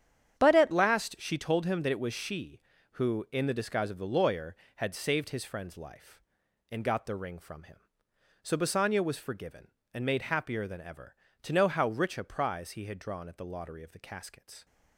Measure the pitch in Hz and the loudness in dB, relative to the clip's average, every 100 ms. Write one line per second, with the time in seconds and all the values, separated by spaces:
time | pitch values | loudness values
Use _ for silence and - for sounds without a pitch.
0 | _ _ _ _ 285 320 302 170 202 226 | _ _ _ _ 8 10 8 6 4 4
1 | - - - 160 - 165 170 185 143 120 | 0 -8 -4 -4 2 2 2 0 0 0
2 | 120 - - 196 80 - _ _ _ - | -2 -4 -6 -6 -6 -14 _ _ _ -2
3 | 123 110 - 131 139 117 110 117 104 92 | 0 0 -2 0 0 0 -2 -2 -2 -4
4 | 95 139 175 90 80 - - - 107 - | 0 2 4 2 -6 -12 -20 -6 -6 -4
5 | - 147 147 131 - 107 92 85 73 - | 0 0 -2 -8 -6 -8 -8 -12 -14 -16
6 | - - _ _ _ _ _ 113 113 113 | -20 -20 _ _ _ _ _ -2 0 0
7 | - 98 92 87 - 78 82 - _ _ | -2 -6 -6 -10 -14 -16 -16 -20 _ _
8 | _ _ _ _ - 160 170 190 202 208 | _ _ _ _ -4 0 2 2 4 2
9 | 165 143 - 104 85 65 - _ _ 120 | 2 -2 -6 -8 -10 -14 -20 _ _ -4
10 | 127 135 - 160 143 113 101 90 85 78 | 0 0 0 -2 0 -4 -4 -8 -12 -14
11 | 62 _ _ _ - 165 196 160 123 113 | -16 _ _ _ 0 4 4 4 0 2
12 | 180 - 95 - 135 87 85 - 101 98 | 0 -2 -6 -2 -2 -2 -8 -10 -8 -8
13 | 107 92 87 - 90 87 82 80 80 - | -6 -8 -8 -10 -8 -8 -8 -10 -14 -18
14 | - 95 - - - - _ _ _ | -12 -12 -12 -20 -20 -20 _ _ _